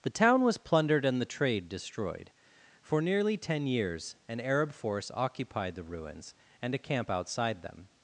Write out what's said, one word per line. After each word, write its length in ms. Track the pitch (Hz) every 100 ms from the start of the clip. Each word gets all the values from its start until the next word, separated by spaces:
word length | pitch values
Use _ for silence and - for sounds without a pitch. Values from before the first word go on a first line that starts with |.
The 60 | 135
town 320 | - 226 262
was 160 | 254 -
plundered 480 | - 160 156 151
and 160 | 135 127
the 100 | 117
trade 380 | - 139 107 87
destroyed. 640 | 92 - - 95 - - _ _ - - -
For 200 | - 156
nearly 360 | 165 202 208 214
ten 300 | - 156 139
years 480 | 123 95 82 - - -
an 120 | 117
Arab 320 | 123 139 151
force 400 | - 113 101 -
occupied 640 | - 127 - 127 113 92
the 80 | 87
ruins 500 | 82 85 78 76 - _ _ _
and 140 | 123
a 60 | 131
camp 320 | - 135 110
outside 520 | 92 87 - 117 101
them. 280 | 85 82 98 _